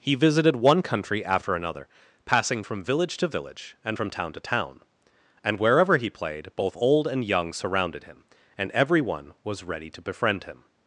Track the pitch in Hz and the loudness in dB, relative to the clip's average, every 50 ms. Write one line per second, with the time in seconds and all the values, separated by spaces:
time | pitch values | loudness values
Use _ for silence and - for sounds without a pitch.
0 | _ 143 139 123 151 160 147 160 156 160 147 120 113 135 156 185 175 - 127 107 | _ 0 2 4 4 4 6 6 4 4 4 6 6 6 6 6 2 0 -2 -2
1 | 95 - 104 107 92 87 95 92 - - 92 85 85 85 76 71 69 _ _ _ | 0 -2 -4 -4 0 0 0 0 2 0 -2 -2 -2 -4 -6 -8 -12 _ _ _
2 | _ _ _ _ _ - 127 117 110 - 131 110 101 - 113 101 87 - 131 156 | _ _ _ _ _ 2 2 2 2 0 -4 -4 -4 -6 -8 -6 -2 -2 0 0
3 | 175 160 - - 180 165 - 85 69 69 67 - - - - _ _ 113 107 107 | 0 -4 -2 -4 -4 -2 -2 -6 -8 -8 -14 -16 -18 -18 -20 _ _ -6 -4 -4
4 | 110 98 - - 87 82 78 78 - - 120 117 87 69 65 - _ _ _ _ | -4 -6 -4 -6 -8 -8 -8 -12 -6 -4 -2 -2 -2 -4 -10 -20 _ _ _ _
5 | _ _ _ _ _ _ _ _ - 107 107 98 110 113 123 156 185 190 180 135 | _ _ _ _ _ _ _ _ -4 -4 0 2 4 4 6 6 6 4 2 2
6 | 117 98 _ - 87 78 76 76 73 - _ - 98 92 - - 120 131 147 151 | 2 -4 _ -6 -8 -6 -6 -8 -12 -10 _ -4 -4 -4 -2 0 2 4 4 2
7 | 147 156 127 131 120 101 98 90 85 82 82 - - 92 92 95 92 85 76 73 | 2 0 -2 -2 0 0 0 0 0 -2 -6 -6 -4 -2 0 0 0 0 -4 -10
8 | - - 73 - _ _ _ _ _ _ _ - 98 - - 117 139 139 175 160 | -14 -16 -20 -20 _ _ _ _ _ _ _ -8 -8 -2 0 0 2 4 2 2
9 | 135 101 82 73 71 76 - _ _ 107 104 - 92 87 85 80 80 80 - - | 2 0 -4 -6 -8 -14 -20 _ _ -8 -8 -8 -6 -8 -8 -8 -8 -12 -16 -10
10 | 85 98 92 - 120 110 101 92 - 85 69 64 _ _ _ _ _ | -10 -10 -4 0 0 0 0 -2 -6 -12 -18 -18 _ _ _ _ _